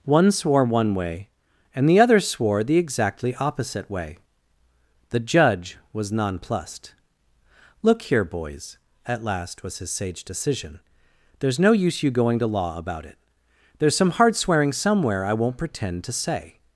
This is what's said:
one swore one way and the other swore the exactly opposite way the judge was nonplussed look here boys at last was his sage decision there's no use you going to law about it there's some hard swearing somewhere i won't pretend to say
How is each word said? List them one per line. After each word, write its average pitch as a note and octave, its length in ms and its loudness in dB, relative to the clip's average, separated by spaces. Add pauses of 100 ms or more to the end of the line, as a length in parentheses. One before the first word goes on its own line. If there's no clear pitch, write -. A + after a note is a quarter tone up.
one E3 260 6
swore C#3+ 320 2
one A2+ 320 2
way F2+ 340 -6 (460)
and C3+ 120 2
the F3 120 6
other A#3 200 6
swore G#2+ 440 0
the C#3+ 140 0
exactly B2 580 -2
opposite C#3 540 -6
way E2 280 -8 (960)
the A#2 80 0
judge A#2 580 2 (160)
was G#2 180 -6
nonplussed G2+ 840 -6 (880)
look A3+ 200 4
here A2+ 200 2
boys D#2+ 540 -10 (280)
at A#2 180 -6
last F#2 400 -6
was F#2+ 160 -12
his F2+ 120 -10
sage F#2 320 -8
decision F#2 560 -6 (600)
there's C3 200 -2
no G3 120 6
use F#3 300 2
you C#3+ 100 2
going A#2 280 2
to A#2 80 0
law F2+ 300 -4
about E2+ 280 -10
it - 120 -20 (600)
there's D3+ 180 2
some F#3 140 4
hard A#3 240 4
swearing D3 380 2
somewhere B2+ 520 0
i G#2 80 0
won't A#2 240 -2
pretend F#2 480 -6
to - 60 -8
say A#2+ 500 -6 (140)